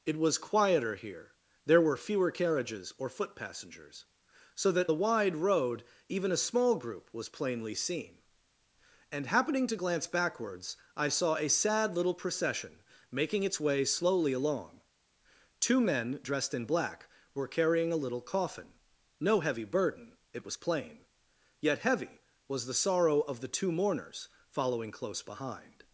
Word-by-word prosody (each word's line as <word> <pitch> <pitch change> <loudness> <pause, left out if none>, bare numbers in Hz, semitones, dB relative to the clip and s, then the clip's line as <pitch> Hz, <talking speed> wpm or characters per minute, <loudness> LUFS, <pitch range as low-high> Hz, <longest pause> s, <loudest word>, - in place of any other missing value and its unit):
It 155 0 -2
was 160 -1 +3
quieter 185 - +3
here; 95 - -13 0.3
there 165 +2 +8
were 155 -4 +4
fewer 185 - +1
carriages 125 - -1
or - - -4
foot - - -6
passengers, - - -12 0.5
so 195 - +3
that 180 -2 +2
the 160 +3 +1
wide 210 -5 +3
road, 130 -10 +1 0.3
even 195 +1 -1
a 170 - +2
small 245 -1 +4
group 115 -1 -9
was 115 -1 -9
plainly 115 -4 -4
seen, - - -4 0.9
and 145 -1 -5
happening 260 - +3
to 225 -2 -2
glance 175 -5 -1
backwards, 160 - -3 0.2
I 150 0 +2
saw 155 +3 +2
a 150 -1 -1
sad 215 +3 +4
little 175 +1 +2
procession 175 0 -3 0.3
making 155 +10 0
its 195 0 0
way 140 -2 +1
slowly 175 -5 +3
along. 135 -1 -3 0.8
Two 250 +2 +5
men, 130 - +1
dressed 135 +1 -2
in 120 - -3
black, - - -2 0.3
were 135 -2 -4
carrying 165 0 +2
a 160 -2 0
little 125 -2 -4
coffin 190 -4 -4 0.4
no 205 +6 +3
heavy 130 -8 -2
burden, 100 - -1 0.2
it - - -9
was - - -6
plain - - -4 0.6
yet - - +3
heavy - - -1 0.3
was 135 -3 -3
the 130 - -6
sorrow 170 -4 +4
of 140 -5 -7
the 130 - -7
two 185 -2 -1
mourners 195 +4 -2 0.2
following 120 -5 -2
close - - -6
behind. - - -11
160 Hz, 155 wpm, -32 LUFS, 130-190 Hz, 0.9 s, there